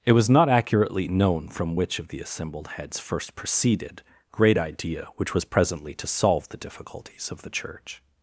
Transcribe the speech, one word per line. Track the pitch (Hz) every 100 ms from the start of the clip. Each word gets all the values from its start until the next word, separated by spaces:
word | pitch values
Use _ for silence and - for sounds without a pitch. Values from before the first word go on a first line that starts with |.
It | -
was | 117 113
not | 135 160
accurately | 123 - 107 104 95 85
known | 92 98 82 78
from | - 82
which | 85 - -
of | 82
the | 67
assembled | 71 - 80 76 78
heads | - 69 -
first | - 85 -
proceeded | - - - 123 107 - - _ _ _
great | - 110 92
idea | 80 76 85 78 - -
which | 90
was | 139
presently | - - 87 82 73
to | - -
solve | - 104 80 -
the | -
difficulties | - - - - - - -
of | -
the | -
church. | - - - - - _ _